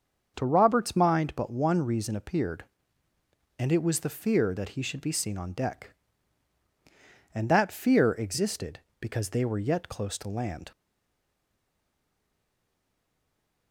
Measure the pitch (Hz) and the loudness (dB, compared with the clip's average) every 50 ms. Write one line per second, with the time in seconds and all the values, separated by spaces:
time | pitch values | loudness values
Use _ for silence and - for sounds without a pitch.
0 | _ _ _ _ _ _ _ - 135 127 147 180 214 226 226 240 214 - - 180 | _ _ _ _ _ _ _ -6 -2 2 4 6 6 6 6 4 0 2 2 4
1 | 175 170 165 160 156 147 - - 113 - 117 123 143 160 175 175 147 120 117 113 | 4 6 4 2 0 -2 -2 -4 -6 -4 -2 0 2 2 2 2 2 2 0 0
2 | 104 - 107 101 - - - 165 120 85 82 - - _ _ _ _ _ _ _ | 0 -2 -4 -4 -6 -4 -2 -2 0 -2 -4 -6 -12 _ _ _ _ _ _ _
3 | _ _ _ _ _ _ _ _ _ _ _ - 123 135 165 170 151 170 156 - | _ _ _ _ _ _ _ _ _ _ _ -4 0 0 2 2 2 0 -2 0
4 | - 147 - - - 220 226 175 117 101 113 101 98 - - 135 127 - - 139 | -4 -6 -8 -4 -2 2 2 2 2 2 0 -4 -6 -6 -6 -6 -6 -6 -8 -6
5 | - 151 160 - - 107 101 95 90 92 92 - 131 - - _ - - _ _ | -6 -4 -4 -4 -4 -4 -6 -6 -6 -6 -4 -4 -4 -4 -4 _ -18 -20 _ _
6 | _ _ _ _ _ _ _ _ _ _ _ _ _ _ _ _ _ - _ _ | _ _ _ _ _ _ _ _ _ _ _ _ _ _ _ _ _ -20 _ _
7 | - - - _ _ _ _ 110 110 117 156 202 214 190 - - - 254 262 220 | -20 -20 -20 _ _ _ _ -4 2 4 4 4 4 2 -6 -2 2 4 6 6
8 | 135 113 92 107 113 98 - 139 196 208 - - 95 80 78 - _ _ _ _ | 6 4 4 0 -4 -4 -2 -2 -2 -2 -2 -6 -8 -10 -10 -14 _ _ _ _
9 | - 113 - 120 107 98 - 120 127 120 110 104 101 127 160 180 - - - - | -10 -4 -4 -4 -4 -2 -2 -2 0 0 0 -2 0 0 -2 -2 -4 -10 -8 -6
10 | 104 98 - - - 101 101 117 123 104 82 67 - - _ _ _ _ _ _ | -6 -6 -6 -8 -8 -8 -6 -6 -6 -6 -8 -10 -12 -18 _ _ _ _ _ _
11 | _ _ _ _ _ _ _ _ _ _ _ _ _ _ _ _ _ _ _ _ | _ _ _ _ _ _ _ _ _ _ _ _ _ _ _ _ _ _ _ _
12 | _ _ _ _ _ _ _ _ _ _ _ _ _ _ _ _ _ _ _ _ | _ _ _ _ _ _ _ _ _ _ _ _ _ _ _ _ _ _ _ _
13 | _ _ _ _ _ _ _ _ _ _ _ _ _ _ | _ _ _ _ _ _ _ _ _ _ _ _ _ _